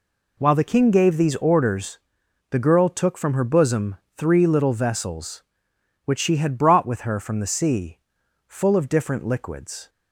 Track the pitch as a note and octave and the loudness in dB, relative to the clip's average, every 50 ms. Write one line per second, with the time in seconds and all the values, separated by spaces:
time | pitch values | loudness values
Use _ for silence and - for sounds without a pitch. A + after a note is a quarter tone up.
0 | _ _ _ _ _ _ _ _ B2+ D3 C#3+ D3 D3+ - - A#3+ B3 A#3+ F#3+ F#3+ | _ _ _ _ _ _ _ _ 0 2 2 2 0 0 2 2 4 4 4 4
1 | F#3 F#3 D#3+ D#3 E3+ D#3 C3 - - D#3 E3+ E3 C3 A2+ G2 G2 G2 - - _ | 4 4 4 2 0 0 0 0 0 2 2 2 2 0 -2 -2 -6 -10 -16 _
2 | _ _ _ _ _ _ _ _ _ _ - B2+ A#2 D3 E3 F3 F3+ F3 - - | _ _ _ _ _ _ _ _ _ _ -4 0 2 4 4 4 2 2 0 -2
3 | F3+ F3+ - - - D3+ C3 C3+ B2+ A#2 C#3+ E3+ D#3+ B2 B2 A2 G#2 G2+ F#2+ _ | -2 -2 -2 -2 -4 -2 -2 -2 -2 2 2 2 4 2 0 -2 -4 -4 -8 _
4 | _ _ _ - D3+ D#3+ F3 F3 F3 E3 D#3 D3 C#3+ C3+ A#2+ G#2+ B2+ A#2+ A2 - | _ _ _ -6 0 2 4 4 4 4 2 2 2 0 0 0 -2 -2 -2 -4
5 | - F#2+ E2 D#2+ D#2+ - - - _ _ _ _ _ _ _ _ _ _ _ _ | -6 -8 -8 -10 -12 -14 -16 -18 _ _ _ _ _ _ _ _ _ _ _ _
6 | _ - C#3 - - - E3 D3 D#3 D#3 C3 A#2 C#3+ D#3 E3+ F3 - B2 A#2+ - | _ -6 -4 -4 -2 -2 -2 0 -2 -4 -2 0 4 4 4 4 2 -2 -8 -6
7 | - A#2+ G#2+ G2+ - - A2 G#2+ G2+ F#2+ - - E3+ D#3+ C3 G2+ F2+ E2 - _ | -4 -4 -4 -4 -4 -6 -6 -4 -4 -4 -4 -2 -2 -2 -2 -2 -4 -8 -16 _
8 | _ _ _ _ _ _ _ _ _ _ - - - G3 G3+ F#3+ D3 B2+ - D#3+ | _ _ _ _ _ _ _ _ _ _ -8 -2 0 2 2 0 0 0 -2 -2
9 | - - C3+ - - A2 B2+ B2 - - D#2 C#2 C2+ - - - - _ _ _ | -2 -2 -6 -6 -4 -4 -4 -4 -6 -12 -12 -12 -14 -16 -16 -18 -18 _ _ _
10 | _ _ | _ _